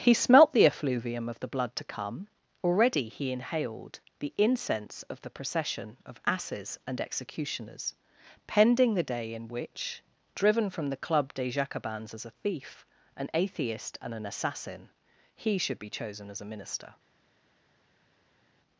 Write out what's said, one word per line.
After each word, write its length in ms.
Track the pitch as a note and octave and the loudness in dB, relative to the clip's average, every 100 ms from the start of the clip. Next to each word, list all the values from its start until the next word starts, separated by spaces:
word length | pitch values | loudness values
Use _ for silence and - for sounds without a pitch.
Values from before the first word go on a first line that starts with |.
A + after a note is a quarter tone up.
He 140 | - | 6
smelt 380 | A#3+ - B3+ - | 6 10 10 10
the 120 | A#3+ | 8
effluvium 640 | D#3+ - C#3 B2 A#2+ A#2 A#2 | 6 6 0 0 -2 -4 -6
of 100 | A#2 | -6
the 60 | B2 | -4
blood 280 | C3+ B2 | -2 -2
to 80 | - | -4
come; 420 | - - G2+ B2 G3+ _ _ _ | -8 -6 -6 -6 -10 _ _ _
already 440 | F3 F3+ B3 E3 A2+ | 0 4 4 2 -4
he 240 | - C3+ | -4 -4
inhaled 680 | B2+ B2+ D#3+ B2+ G#2+ G2+ - _ _ | -4 -4 -2 -2 -6 -12 -16 _ _
the 160 | C#3+ | -6
incense 680 | - G#3+ B3+ - A2 G#2 - - | 2 2 2 0 -4 -4 -14 -10
of 100 | C3 | -10
the 80 | B2 | -10
procession 680 | - C#3 E3+ D3+ - A2 B2 - | -10 -4 -2 -2 -6 -8 -12 -18
of 120 | B2 | -4
asses 540 | - F#3 - G#2+ G2 - - | -2 -2 -4 -8 -8 -10 -6
and 120 | B2+ | -6
executioners, 920 | - - B2 - D3 - G#2+ A2 - - _ _ - - - | -4 -8 -8 -8 -6 -6 -10 -8 -10 -10 _ _ -20 -20 -2
pending 480 | - A3 A#3+ B3 | 4 6 6 4
the 80 | G3+ | 2
day 280 | C#3+ A#2+ A2+ | 0 -4 -4
in 160 | A2+ A2+ | -8 -6
which, 540 | A#2 D#3+ - - - _ _ _ | -6 -6 -8 -10 -10 _ _ _
driven 380 | - G#3 A3 G#3 | 2 4 4 0
from 180 | F3+ C#3+ | 0 -2
the 80 | C3+ | -2
Club 380 | - D#3+ C#3 | 2 2 2
des 160 | - B2+ | -2 -2
Jacobins 640 | C3 C#3 C3+ A2+ A2 A2 | 0 -2 -4 -6 -6 -8
as 100 | A2 | -10
a 80 | - | -12
thief, 500 | _ G#3 D#3+ - - - _ _ | _ -4 -4 -8 -20 -20 _ _
an 140 | - C#3 | -8 -4
atheist 640 | E3 F#3+ - B2 A2 - - | 0 -2 -2 -4 -4 -8 -10
and 120 | B2 | -8
an 120 | A2+ | -6
assassin, 600 | G#2 - D3 - - F#2 - _ _ _ _ | -6 -4 -4 -4 -10 -12 -16 _ _ _ _
he 220 | _ A3 G3 | _ -2 0
should 220 | - A#2 | -2 -6
be 100 | G#2+ | -8
chosen 400 | - A2+ G#2 G2+ | -8 -8 -8 -10
as 100 | G2+ | -10
a 60 | |
minister. 480 | G#2 G#2+ - - - - _ _ _ _ _ _ _ _ _ _ _ _ _ _ _ _ _ | -10 -10 -8 -10 -12 -20 _ _ _ _ _ _ _ _ _ _ _ _ _ _ _ _ _